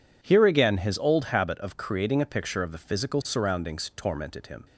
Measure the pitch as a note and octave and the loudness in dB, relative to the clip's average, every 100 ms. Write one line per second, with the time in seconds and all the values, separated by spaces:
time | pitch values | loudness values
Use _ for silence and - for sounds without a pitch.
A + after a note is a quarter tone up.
0 | _ _ - G3 G#3+ D3 A#2 G2 G2+ F#2+ | _ _ 4 6 6 6 4 2 -2 0
1 | D3 D#3+ - A2 F2 E2 G2 - - G2 | 2 2 2 0 0 -4 -8 -10 -6 -2
2 | G#2 C#3 C#3+ A2 - G2 F2 D#2+ - G2+ | 0 0 0 -4 -4 -4 -6 -8 -6 -6
3 | C3 C#3+ - B2 G2+ F2+ E2 D#2 - - | -4 -4 -4 -2 -2 -2 -4 -8 -10 -6
4 | G2+ D2 C#2+ - - B1 - | -4 -4 -8 -12 -14 -18 -16